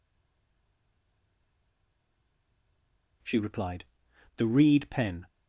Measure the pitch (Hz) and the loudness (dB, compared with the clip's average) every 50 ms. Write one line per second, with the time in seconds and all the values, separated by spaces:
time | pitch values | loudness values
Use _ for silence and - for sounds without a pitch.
0 | _ _ _ _ _ _ _ _ _ _ _ _ _ _ _ _ _ _ _ _ | _ _ _ _ _ _ _ _ _ _ _ _ _ _ _ _ _ _ _ _
1 | _ _ _ _ _ _ _ _ _ _ _ _ _ _ _ _ _ _ _ _ | _ _ _ _ _ _ _ _ _ _ _ _ _ _ _ _ _ _ _ _
2 | _ _ _ _ _ _ _ _ _ _ _ _ _ _ _ _ _ _ _ _ | _ _ _ _ _ _ _ _ _ _ _ _ _ _ _ _ _ _ _ _
3 | _ _ _ _ _ - - 113 101 104 - - 98 90 90 87 - _ _ _ | _ _ _ _ _ -2 -2 -2 -2 -2 -6 -6 -6 -6 -6 -10 -14 _ _ _
4 | _ _ _ _ _ _ _ - 117 110 113 139 151 151 147 143 139 - - - | _ _ _ _ _ _ _ -4 -2 2 4 4 6 6 4 4 2 -2 -4 -4
5 | 120 101 87 85 90 _ _ _ _ | -4 -4 -4 -10 -14 _ _ _ _